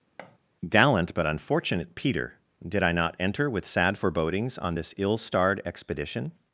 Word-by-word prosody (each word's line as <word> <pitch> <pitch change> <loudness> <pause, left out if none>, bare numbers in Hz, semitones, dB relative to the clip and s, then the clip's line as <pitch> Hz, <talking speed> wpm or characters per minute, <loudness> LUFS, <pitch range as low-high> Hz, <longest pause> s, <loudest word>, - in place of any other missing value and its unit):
Gallant, 85 - +5
but 85 - 0
unfortunate 75 0 -1
Peter! - - -2 0.3
Did 100 +2 -1
I 85 - +5
not 85 -1 0
enter 105 +11 0
with 95 -9 -4
sad 95 +3 +2
forebodings 95 +6 -1
on 90 -2 -4
this 85 -1 -3
ill 100 +3 +1
starred 95 -3 +1
expedition? 75 - -6
90 Hz, 145 wpm, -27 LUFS, 85-100 Hz, 0.3 s, Gallant